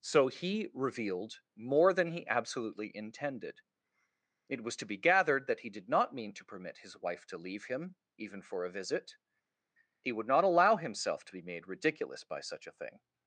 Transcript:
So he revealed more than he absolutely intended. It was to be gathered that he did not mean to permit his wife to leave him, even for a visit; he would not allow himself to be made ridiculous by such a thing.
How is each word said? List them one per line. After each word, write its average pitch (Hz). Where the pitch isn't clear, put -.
So 135
he 196
revealed 110
more 143
than 175
he 131
absolutely 110
intended. 110
It 123
was 113
to -
be 101
gathered 151
that 120
he 120
did 101
not 170
mean 110
to -
permit 92
his -
wife 87
to 92
leave 92
him, 160
even 98
for 90
a 90
visit; 98
he 131
would 107
not 139
allow 185
himself 113
to -
be 92
made 87
ridiculous 92
by 73
such -
a -
thing. -